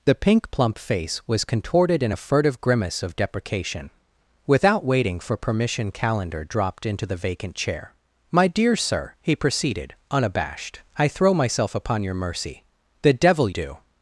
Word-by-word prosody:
The 140 - +6
pink 215 +3 +3
plump 120 -5 0
face 85 -1 -3
was 110 -2 +1
contorted 170 - +2
in 120 -4 +1
a 100 - -2
furtive 140 +3 +1
grimace 115 -8 0
of 85 -3 -7
deprecation. - - -4 0.6
Without 190 +7 +4
waiting 125 -9 +1
for 120 - -3
permission 115 -1 -2
Calendar 95 -9 -3
dropped 100 +3 -3
into 100 -3 -3
the 95 -2 -5
vacant 90 +1 -6
chair. - - -5 0.4
"My 180 +2 +6
dear 220 +5 +3
sir," - - -2
he - - +1
proceeded, - - -1
unabashed, - - -2 0.2
"I 150 -1 +3
throw 190 +4 +4
myself 120 - 0
upon 110 -3 -2
your 95 -1 -4
mercy." 90 -7 -6 0.4
"The 150 - +7
devil 145 - +4
do!" 90 - -7
115 Hz, 160 wpm, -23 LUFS, 95-150 Hz, 0.6 s, The